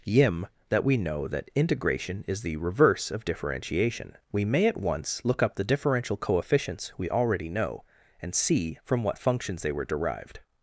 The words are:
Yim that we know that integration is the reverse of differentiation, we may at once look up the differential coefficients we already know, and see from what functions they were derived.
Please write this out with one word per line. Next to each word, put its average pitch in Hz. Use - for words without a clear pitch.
Yim 101
that 107
we 135
know 78
that 71
integration 92
is 98
the 85
reverse 92
of 110
differentiation, 80
we 101
may 139
at 226
once -
look 120
up 110
the 98
differential 123
coefficients -
we 90
already 104
know, 85
and 90
see 90
from 120
what 101
functions 120
they 76
were 71
derived. 73